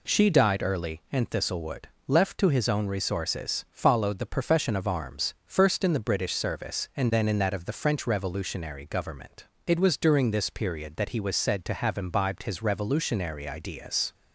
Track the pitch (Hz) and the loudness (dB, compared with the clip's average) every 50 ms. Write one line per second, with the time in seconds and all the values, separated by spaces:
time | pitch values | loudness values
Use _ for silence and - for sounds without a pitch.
0 | _ - - - 208 208 147 143 117 104 98 98 - 95 95 90 85 82 80 80 | _ 0 4 4 4 6 8 6 6 6 4 2 0 0 0 0 -2 -4 -6 -8
1 | _ _ - 131 117 - - 104 - - 95 85 80 78 - - - - _ _ | _ _ -2 -2 0 0 0 -2 -2 -2 -4 -4 -4 -6 -8 -10 -12 -20 _ _
2 | _ - 131 160 190 - - - 208 170 139 127 107 123 104 104 107 98 98 98 | _ 2 4 4 4 2 0 2 2 4 4 4 2 2 0 2 0 0 -2 -2
3 | - - 104 85 82 - - - - - - - - _ _ - - 147 123 117 | -2 -2 -2 -2 -2 -2 -4 -4 -4 -6 -6 -8 -8 _ _ 2 4 4 4 4
4 | 107 101 104 95 113 - - 139 120 - 160 156 - - 107 98 92 104 90 85 | 2 0 0 -2 -6 -4 -2 -4 2 2 2 2 2 0 -2 0 0 0 -2 -2
5 | 73 64 62 65 - - - _ _ _ - - 190 190 - - - 180 165 127 | -4 -8 -8 -6 -6 -6 -6 _ _ _ 2 4 4 4 4 0 0 2 2 0
6 | 107 - 107 92 95 90 - - - 98 82 - - - - - - - _ - | 2 0 0 0 0 -4 -4 -4 -2 -4 -4 -4 -8 -8 -8 -8 -8 -8 _ 0
7 | 131 120 113 113 107 107 107 104 98 95 95 87 85 - 110 - - 151 151 143 | 0 2 4 2 2 2 2 2 2 0 0 -2 -6 -6 -8 -2 0 0 0 0
8 | - 123 107 98 95 92 87 98 95 - - 95 82 78 71 69 69 - - 92 | 0 -2 -2 0 0 -2 -4 -4 -4 -4 -6 -6 -6 -8 -10 -12 -10 -4 -4 -4
9 | 85 80 76 67 - - _ - - _ _ _ _ - 170 160 185 185 - - | -4 -4 -10 -12 -14 -18 _ -20 -20 _ _ _ _ 0 2 4 4 2 2 4
10 | - 160 151 143 131 113 101 107 - - _ - 110 95 85 78 78 78 78 - | 4 4 4 6 4 4 2 0 -2 -2 _ -4 -2 -2 -2 -4 -8 -8 -4 -4
11 | 107 - - 113 98 101 92 - - - 107 98 - - 101 - 120 113 95 101 | -4 -2 -2 -2 -2 -2 -2 -2 0 0 -2 -2 -2 -4 -4 0 -2 -2 -2 -2
12 | 90 90 82 104 95 98 98 - - 117 95 - 113 107 101 90 104 104 135 160 | -4 -2 0 0 0 0 -2 -4 -6 -6 -6 -2 0 -2 0 0 0 0 0 0
13 | - - 120 98 90 82 78 73 71 71 69 80 78 98 78 - - - - - | 0 0 -2 0 -2 -2 -4 -6 -8 -8 -8 -8 -8 -8 -10 -10 -10 -6 -4 -4
14 | - - _ _ _ _ | -4 -4 _ _ _ _